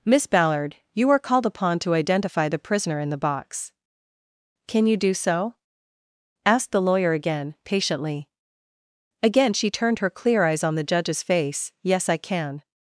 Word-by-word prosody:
"Miss 270 +6 +4
Ballard, 155 -6 +1 0.2
you 250 +6 +3
are 280 - +6
called 255 -2 +1
upon 185 -5 0
to 170 0 -1
identify 165 -1 +1
the 165 - -2
prisoner 175 -3 -2
in 145 0 -4
the 145 -1 -5
box. 145 -2 -4 1.0
Can 220 -1 +2
you 220 0 +3
do 195 -1 +2
so?" 190 +4 -1 0.9
asked 225 +5 +3
the 200 - +2
lawyer 185 -2 +2
again, 150 -2 -3
patiently. 155 -7 -2 0.9
Again 225 +2 +4
she 215 +1 +1
turned 230 +2 0
her 190 - 0
clear 225 +2 +1
eyes 160 -1 +1
on 160 -1 +1
the 160 0 -2
judge's 165 +1 -1
face, 155 -5 -1
"Yes, 185 -1 +1
I 170 - +2
can." 150 -5 -6
180 Hz, 165 wpm, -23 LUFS, 155-210 Hz, 1.0 s, are